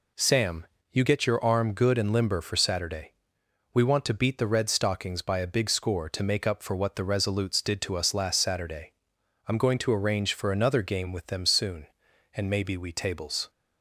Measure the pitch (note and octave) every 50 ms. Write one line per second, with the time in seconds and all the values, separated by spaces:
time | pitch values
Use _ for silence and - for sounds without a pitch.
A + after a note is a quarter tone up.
0 | _ _ _ - - - D3+ C3 A2 F2+ E2+ D#2+ - _ _ _ _ _ - B2+
1 | B2+ A#2 D3 - - B2 A#2 A2+ - A#2 A2+ A#2 A2+ A2 G2+ - B2 B2+ B2+ A#2+
2 | G#2 G#2 G#2+ A#2 A#2 G#2+ G2 E2+ - - - F#2 - - F#2 F2 F2 E2 D#2+ D#2
3 | D#2 - _ _ _ _ _ _ _ _ _ _ _ _ _ B2 A#2+ B2 C#3 C#3+
4 | - - A2 - B2+ C3 C3 - A#2+ G2+ A2 A2+ A2 G#2+ - - - G2+ F#2 -
5 | - F#2+ F2+ F2 - - G2 F#2 F#2 F2+ - A2+ A2+ - - - - A#2 G#2 F2
6 | D#2 D#2 - - G2+ G2 G#2 G#2 - A2 G#2 _ - - G2+ F#2 G2 G2 _ -
7 | F#2+ F#2 G2+ G2+ - G#2 F#2+ G2+ G2 F#2 - - - - G#2 G2 - - G2 F2
8 | F2 - - G2+ F#2+ F2+ - - - G#2 F#2 F2+ F2 D#2+ D#2+ D2+ D#2+ - _ _
9 | _ _ _ _ _ _ _ _ _ - A2+ A2 C3 B2+ C3 B2 - - A2+ G2+
10 | G2+ G#2+ G#2+ G#2 G2+ - - - - G2+ G2 G2+ A2+ C3 C#3 B2 F#2+ - G#2 F#2+
11 | F#2 F2+ F#2 F2 - - G2 F#2 F2+ - - - A2+ G2 F2 D#2+ D2+ - _ _
12 | _ _ _ _ _ _ _ - G2+ F#2+ G2+ G2+ G2 G2 F#2+ F2+ F2+ F2 E2+ -
13 | - G2 F2 D#2+ D#2 D2 - - - - _ _ _ _ _ _